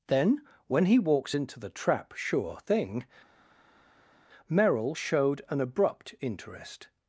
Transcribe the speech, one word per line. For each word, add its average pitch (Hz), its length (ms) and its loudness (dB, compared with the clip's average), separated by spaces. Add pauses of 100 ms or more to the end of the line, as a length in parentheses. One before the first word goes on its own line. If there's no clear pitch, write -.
Then 165 340 2 (240)
when 160 220 2
he 220 100 6
walks 156 380 2
into 143 260 -4
the 110 100 -10
trap - 460 -2
"Sure 90 460 -4
thing," 127 440 -2 (1400)
Merrill 156 480 2
showed 143 560 0
an 143 100 -2
abrupt 131 580 -2
interest. - 720 -10 (200)